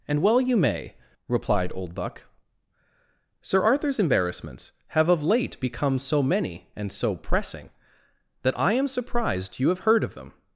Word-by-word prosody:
"And 145 Hz, 0 st, 0 dB
well 225 Hz, +6 st, +5 dB
you 255 Hz, -2 st, +2 dB
may," 145 Hz, -, 0 dB, 0.3 s
replied 90 Hz, -3 st, 0 dB
Oldbuck. 90 Hz, -2 st, -7 dB, 1.2 s
"Sir 190 Hz, 0 st, +2 dB
Arthur's 275 Hz, +3 st, +2 dB
embarrassments 95 Hz, -, 0 dB
have 155 Hz, +2 st, +2 dB
of 175 Hz, -4 st, +4 dB
late 225 Hz, +10 st, +1 dB
become 130 Hz, +2 st, -1 dB
so 140 Hz, +3 st, +1 dB
many 95 Hz, -10 st, -2 dB
and 105 Hz, -2 st, -5 dB
so -, -, +2 dB
pressing, -, -, -3 dB, 0.7 s
that 130 Hz, -, +1 dB
I 195 Hz, -, +3 dB
am 265 Hz, +4 st, +2 dB
surprised 240 Hz, -, -2 dB
you 130 Hz, -, +3 dB
have 180 Hz, +1 st, -1 dB
heard 220 Hz, 0 st, +4 dB
of -, -, -4 dB
them. -, -, -15 dB
155 Hz, 155 wpm, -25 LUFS, -, 1.2 s, well